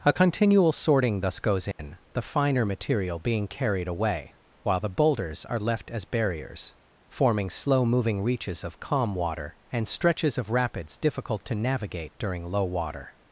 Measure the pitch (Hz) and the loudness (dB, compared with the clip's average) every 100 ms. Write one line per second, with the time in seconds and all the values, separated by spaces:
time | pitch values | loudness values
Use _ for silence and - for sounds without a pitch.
0 | - - 185 - 208 202 170 - - 139 | 2 4 2 6 6 8 6 4 4 4
1 | 127 101 95 - - 98 101 - 73 82 | 4 2 0 0 0 0 -2 -6 -10 -12
2 | _ - - 151 143 131 104 98 - 117 | _ -8 -2 0 2 2 0 -2 -2 0
3 | 92 85 120 110 104 - 123 95 87 87 | 0 -2 0 0 -2 -2 0 0 -2 -2
4 | 107 85 67 _ _ _ - 92 104 92 | 0 -2 -6 _ _ _ 0 0 0 2
5 | 156 117 85 76 - 120 107 113 - 117 | 2 2 -4 -6 -6 -4 -2 -4 -6 -8
6 | - 117 107 82 - - - _ _ _ | -4 -2 -2 -2 -8 -10 -12 _ _ _
7 | _ - 135 107 95 - 139 131 120 123 | _ 2 2 2 0 -2 2 2 4 2
8 | 113 101 107 123 - 85 87 - - 143 | 2 0 -2 -2 -4 -6 -6 -10 -4 -2
9 | 113 90 85 78 73 - _ 120 110 - | 0 0 -2 -4 -8 -12 _ -4 -2 0
10 | 175 165 156 - 101 120 123 - 78 - | 0 2 0 -2 -2 0 0 -4 -10 -2
11 | 151 - - 110 - 107 120 135 101 87 | -2 -2 -6 -6 -4 -2 -2 -2 -4 -8
12 | 78 _ 104 90 87 101 95 90 80 69 | -10 _ -4 -4 -2 -2 0 -2 -4 -6
13 | 67 _ _ | -14 _ _